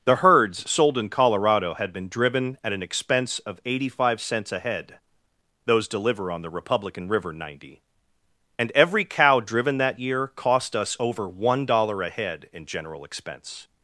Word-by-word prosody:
The 130 0 +5
herds 110 - +5
sold 150 -5 +4
in 110 -3 -3
Colorado 105 -8 +2
had 95 -3 -5
been 95 0 -9
driven 130 +5 -1
at 110 -2 -3
an 100 - -5
expense 125 +7 -1
of 105 -4 -12
eighty 130 +2 -2
five 120 -2 0
cents 110 -2 -4
a - - -4
head, - - -7 0.7
those 115 -2 +3
deliver 100 -4 -3
on 85 -1 -7
the 85 - -10
Republican 90 +1 -4
River 100 -5 -2
ninety, 75 -3 -14 0.8
and 120 -1 -1
every 180 +9 +5
cow 145 -6 +6
driven 120 +5 -1
that 130 -1 0
year 130 +1 -2
cost 130 -1 -1
us - - -2
over 120 -4 -3
one 125 +9 -1
dollar 110 -5 +1
a - - -4
head - - -7
in - - -15
general 80 0 -9
expense. - - -12
115 Hz, 175 wpm, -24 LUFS, 100-130 Hz, 0.8 s, cow